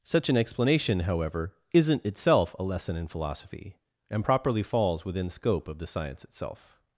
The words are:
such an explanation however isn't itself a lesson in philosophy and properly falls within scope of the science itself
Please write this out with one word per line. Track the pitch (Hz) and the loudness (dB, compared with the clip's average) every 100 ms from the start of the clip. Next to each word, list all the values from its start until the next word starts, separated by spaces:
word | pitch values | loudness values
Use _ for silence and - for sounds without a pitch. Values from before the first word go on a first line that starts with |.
such | - 170 - | 2 2 4
an | 123 | 2
explanation | 113 - 123 156 - 92 | 2 0 2 2 2 0
however | 87 85 80 82 85 _ _ | 2 0 -2 -4 -6 _ _
isn't | 170 156 151 | 4 4 0
itself | 104 98 - 135 85 - | -2 0 4 4 4 -2
a | |
lesson | 95 90 - | -4 -4 -4
in | 82 82 | -6 -6
philosophy | 82 76 73 - - - - _ _ _ | -6 -6 -6 -12 -14 -16 -18 _ _ _
and | 107 | -4
properly | 104 131 139 110 | 2 2 2 -2
falls | 98 120 101 85 | 0 0 2 0
within | 92 90 90 | -4 -4 -4
scope | - 123 90 80 | -2 -2 -2 -4
of | 78 | -10
the | 82 | -8
science | 90 76 65 | -6 -6 -10
itself | - - 58 - _ _ _ | -16 -10 -10 -10 _ _ _